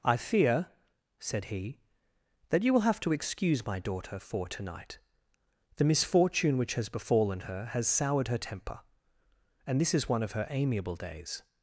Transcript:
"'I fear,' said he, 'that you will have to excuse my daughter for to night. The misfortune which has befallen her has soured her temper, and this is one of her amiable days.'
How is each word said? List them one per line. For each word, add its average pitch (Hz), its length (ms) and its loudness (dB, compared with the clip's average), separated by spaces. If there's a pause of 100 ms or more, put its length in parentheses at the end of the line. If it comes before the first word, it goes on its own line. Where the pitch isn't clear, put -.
"'I 123 140 4
fear,' 160 500 4 (520)
said - 260 -4
he, 101 340 -8 (720)
'that 180 140 2
you 254 100 4
will 247 80 6
have 214 200 2
to 170 100 0
excuse 151 540 0
my 98 140 -4
daughter 92 400 -6
for 92 280 -4
to - 160 -10
night. 85 340 -10 (800)
The - 80 2
misfortune 160 760 4
which 127 160 -2
has 113 160 -2
befallen 107 520 0
her 95 240 -8
has 117 220 -2
soured 139 400 0
her 120 100 -2
temper, - 440 -8 (840)
and 135 140 0
this 165 120 2
is 151 160 0
one 113 140 2
of 104 100 -4
her 107 160 -2
amiable 117 460 -2
days.' 80 480 -10 (200)